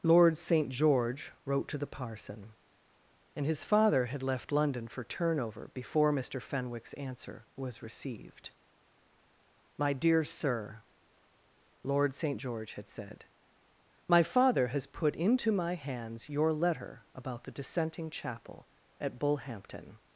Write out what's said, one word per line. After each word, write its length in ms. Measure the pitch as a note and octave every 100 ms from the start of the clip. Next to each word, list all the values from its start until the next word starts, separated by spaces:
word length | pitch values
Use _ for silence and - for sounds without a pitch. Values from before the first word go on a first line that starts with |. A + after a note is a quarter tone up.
Lord 320 | D#3+ F3 E3+
Saint 340 | D#3 - D#3+ B2+
George 640 | B2 D3+ C3+ A#2 C#3+ - -
wrote 240 | - C#3 -
to 80 | C#3+
the 80 |
parson, 680 | C3+ - A#2+ A2 - G#2+ G#2 A2 _ _ _ _ _ _ _
and 100 | -
his 180 | C#3+ D#3
father 440 | - G#3+ G#3+ C#3+ A#2
had 160 | C3
left 280 | C3 C3 -
London 360 | C#3+ D3+ B2 A#2+
for 160 | -
Turnover 680 | - - E3+ D#3+ A2+ G#2+ -
before 360 | C3 B2 D#3 D3+
Mister 280 | C#3+ B2+ C3+
Fenwick's 540 | - C3+ B2+ A#2+ -
answer 520 | - C#3 B2 - G#2+ -
was 280 | - C3 A2+
received. 680 | A2+ - C#3 A2+ F2 - - _ _ _ _ _ _ _ _ _ _ _ _ -
MY 160 | C#3+
DEAR 300 | C#3 E3 E3
SIR, 580 | D3+ - D3 A#2 G#2 A2+ _ _ _ _ _ _ _ _ _ _
(Lord 320 | C3 C#3 C#3+
Saint 260 | - D3+ B2
George 320 | C3+ A2+ A2
had 140 | - G#2
said,) 380 | - G2+ - - _ _ _ _ _ _ _ -
My 160 | F3
father 460 | E3 B3+ B3+ D#3+ B2
has 180 | C3+ -
put 280 | - D3+
into 360 | - F3 B3+ A3
my 240 | G3+ E3+
hands 540 | F3 C#3 B2 A2+ A#2 -
your 220 | C#3+ D#3+
letter 540 | D#3 F3 C3+ - A2 _
about 300 | - C3 A#2+
the 80 | -
dissenting 580 | - C3+ - D#3+ - D#3+
chapel 580 | - C3+ A#2 - - - _ _ _
at 200 | C#3 A#2+
Bullhampton. 800 | D3 D3 C3 G#2+ - F#2+ - G#2 _